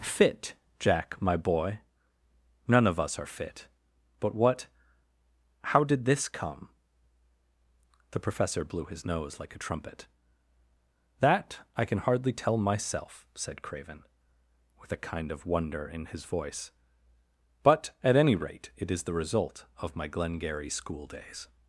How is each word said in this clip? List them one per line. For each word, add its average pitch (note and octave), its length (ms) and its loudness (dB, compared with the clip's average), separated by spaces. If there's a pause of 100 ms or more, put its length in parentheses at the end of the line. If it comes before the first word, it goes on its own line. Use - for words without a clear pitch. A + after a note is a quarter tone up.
"Fit, - 540 2 (240)
Jack, - 420 0
my F2 160 2
boy! F2 440 0 (840)
None A#2+ 200 8
of E2 120 2
us D2+ 200 -2
are - 180 -10
fit. - 300 -10 (520)
But G#2 140 0
what A#2+ 340 2 (1000)
how D3 180 6
did C#3+ 220 0
this C#3 220 0
come?" - 420 -8 (1400)
The - 100 -6
professor - 460 -2
blew E2 200 -6
his - 200 -14
nose E2 340 -4
like - 160 -14
a - 100 -12
trumpet. - 440 -8 (1120)
"That E3 400 2 (160)
I A#2 80 2
can A2+ 140 0
hardly B2 340 2
tell A2+ 240 0
myself," - 800 -2
said - 260 -10
Craven, D2+ 420 -12 (760)
with - 140 -8
a - 120 -8
kind D#2 260 -6
of D#2 140 -10
wonder E2 400 -2
in D#2+ 200 -10
his - 180 -12
voice; - 480 -6 (880)
"but D3+ 300 6 (100)
at B2+ 140 6
any C#3+ 200 8
rate - 420 -8
it F2+ 120 -6
is F2+ 140 0
the E2+ 160 -2
result E2+ 460 -2 (100)
of E2+ 220 -8
my D#2 100 -6
Glengarry D#2+ 640 -4
School D2 380 -10
Days." - 420 -16 (200)